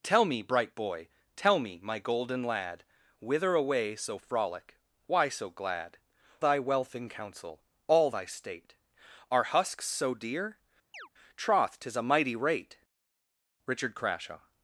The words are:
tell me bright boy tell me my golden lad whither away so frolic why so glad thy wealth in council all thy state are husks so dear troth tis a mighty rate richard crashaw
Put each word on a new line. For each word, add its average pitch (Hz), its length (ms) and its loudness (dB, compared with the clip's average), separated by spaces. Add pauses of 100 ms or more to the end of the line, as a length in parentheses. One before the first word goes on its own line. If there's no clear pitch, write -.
tell 220 220 6
me 131 160 -2
bright 120 320 0
boy 87 340 -6 (280)
tell 202 240 4
me 95 220 -6
my 107 180 -6
golden 123 440 -2
lad 95 400 -4 (360)
whither 156 340 0
away 135 420 0
so 104 220 -8
frolic 95 640 -4 (260)
why 160 240 2
so 101 220 -8
glad 87 460 -6 (400)
thy 143 200 4
wealth 131 380 -2
in 120 140 -10
council 95 520 -12 (240)
all 156 240 6
thy 101 180 -4
state - 500 -14 (560)
are 123 120 4
husks - 420 0
so 131 280 -2
dear 139 460 -8 (760)
troth 180 420 4
tis 120 180 -8
a 117 60 0
mighty 131 320 2
rate 127 440 -4 (880)
richard 127 260 -4
crashaw 85 480 -4 (240)